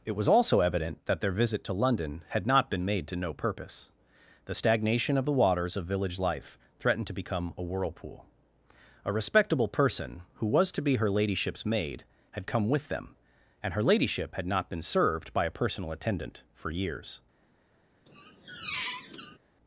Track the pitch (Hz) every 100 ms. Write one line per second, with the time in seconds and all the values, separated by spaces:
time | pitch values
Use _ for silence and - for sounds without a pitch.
0 | - 101 107 220 233 107 87 85 82 -
1 | - 90 101 92 117 101 - 95 127 110
2 | 76 78 - 110 101 135 - 92 92 104
3 | 76 90 90 73 113 - - - - _
4 | _ _ - - - - 113 113 110 120
5 | - 139 135 139 101 87 87 98 85 98
6 | 98 90 92 76 - - _ _ 127 104
7 | 107 95 90 92 87 82 87 95 90 82
8 | 73 52 - _ _ _ _ - - -
9 | - 104 - 214 202 139 110 - 139 -
10 | 69 69 - - 107 139 185 - 147 123
11 | 107 101 107 95 - 82 107 110 78 64
12 | - _ _ - 95 117 107 143 - 57
13 | 50 - _ _ _ _ 98 92 120 214
14 | 123 - 80 - 90 98 - 85 - 190
15 | 131 80 - 98 85 - 120 - 82 80
16 | - 92 65 - _ - 82 85 95 69
17 | - - _ _ _ _ _ _ _ _
18 | _ - - - 1077 1077 1077 1047 1017 988
19 | 960 - - 1077 _ _